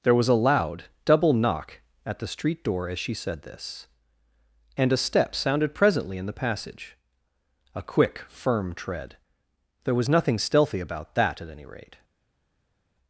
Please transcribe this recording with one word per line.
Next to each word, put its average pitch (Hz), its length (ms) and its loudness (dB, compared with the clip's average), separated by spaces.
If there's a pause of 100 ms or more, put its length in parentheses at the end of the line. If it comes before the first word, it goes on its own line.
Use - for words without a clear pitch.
There 120 120 6
was 120 120 4
a 120 140 4
loud 101 440 0 (200)
double 156 280 6
knock 110 480 0 (240)
at 110 120 -6
the 104 100 -8
street - 360 -4
door 90 260 -2
as 90 80 -6
she - 160 -6
said 82 300 -8
this, - 440 -16 (880)
and 131 160 2
a 131 60 4
step - 380 0
sounded 147 400 -2
presently 139 420 2
in 92 80 -6
the 101 160 -8
passage; - 560 -6 (800)
a 90 80 -8
quick, - 440 0
firm 104 460 -2
tread. 80 440 -10 (680)
There 131 100 0
was 120 160 2
nothing 143 300 2
stealthy 147 400 2
about 80 340 -8
that, 101 260 0
at 82 120 -12
any 73 160 -16
rate. - 320 -20 (1120)